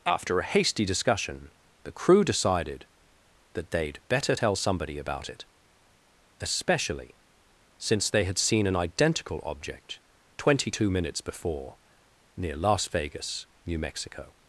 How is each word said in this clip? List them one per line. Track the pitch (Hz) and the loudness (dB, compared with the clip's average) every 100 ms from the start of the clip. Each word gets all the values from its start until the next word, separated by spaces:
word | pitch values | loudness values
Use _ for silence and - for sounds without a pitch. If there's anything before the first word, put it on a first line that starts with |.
After | - 85 - 90 | 0 -2 0 -2
a | |
hasty | - 202 185 - | 2 2 2 0
discussion | 98 92 - 104 - 69 71 _ _ _ | 0 0 2 0 -2 -10 -16 _ _ _
the | - | -16
crew | - - 196 | -2 6 6
decided | 202 - 101 90 76 69 - _ _ _ _ _ _ | 6 2 2 2 0 -8 -14 _ _ _ _ _ _
that | - 80 | -10 -4
they'd | 85 76 - _ | -2 -2 -6 _
better | 131 - | 0 0
tell | 127 113 | 2 2
somebody | 95 - 92 76 71 | 2 0 -2 -4 -6
about | 69 71 73 | -6 -8 -8
it, | - - _ _ _ _ _ _ _ _ _ | -14 -20 _ _ _ _ _ _ _ _ _
especially | 95 - - 165 - 73 64 - _ _ _ _ _ _ | -4 -2 0 0 0 -6 -8 -20 _ _ _ _ _ _
since | - 107 - | 0 0 2
they | 107 | 2
had | 98 92 | 2 0
seen | - 110 98 | 2 4 4
an | 92 | 2
identical | 87 - 151 160 - 80 | 0 2 2 2 -4 -8
object | 73 71 - 69 - - _ _ _ - | -6 -8 -10 -14 -16 -18 _ _ _ 0
twenty | - 139 - | 2 2 0
two | - 104 | 0 0
minutes | 92 80 - | 2 0 -6
before | - - 90 73 65 - _ _ _ _ _ - | -10 -6 -6 -6 -8 -18 _ _ _ _ _ -8
near | 87 73 | -6 0
Las | 101 104 - | 2 2 0
Vegas, | 87 76 - - - - _ | -2 -4 -8 -10 -10 -14 _
New | - 82 | -6 -4
Mexico. | 76 - - - 67 _ | -4 -8 -12 -14 -16 _